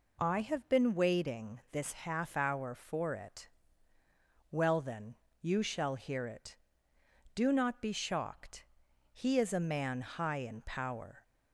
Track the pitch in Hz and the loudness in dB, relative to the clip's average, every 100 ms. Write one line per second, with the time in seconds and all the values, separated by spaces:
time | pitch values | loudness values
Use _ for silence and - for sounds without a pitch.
0 | _ - 170 190 220 294 - 262 247 180 | _ -2 0 0 0 -4 4 6 6 6
1 | 180 180 151 113 110 120 _ 147 143 - | 6 6 2 -4 -8 -12 _ -4 -4 -6
2 | 175 160 170 151 139 139 127 123 - 156 | -4 -2 -2 0 0 0 -4 -8 -6 -2
3 | 165 110 101 - - _ _ _ _ _ | -2 -4 -8 -16 -20 _ _ _ _ _
4 | _ _ _ _ _ 151 165 160 135 110 | _ _ _ _ _ 0 2 2 0 -8
5 | 104 - _ _ 160 202 208 - 143 135 | -12 -16 _ _ -2 0 0 -2 -2 -2
6 | - 131 120 110 - - _ _ _ _ | -4 -4 -4 -8 -16 -20 _ _ _ _
7 | _ _ - - 254 277 247 240 220 202 | _ _ -10 2 4 4 2 0 -4 -4
8 | - 170 104 - - - - - _ _ | -2 -2 -2 -8 -16 -18 -20 -20 _ _
9 | _ - 254 262 214 185 165 147 135 127 | _ -2 2 4 4 2 0 0 0 -2
10 | - - 165 147 120 107 - - 131 117 | -6 -4 -2 -2 -4 -8 -8 -4 -4 -4
11 | - - _ _ _ | -10 -16 _ _ _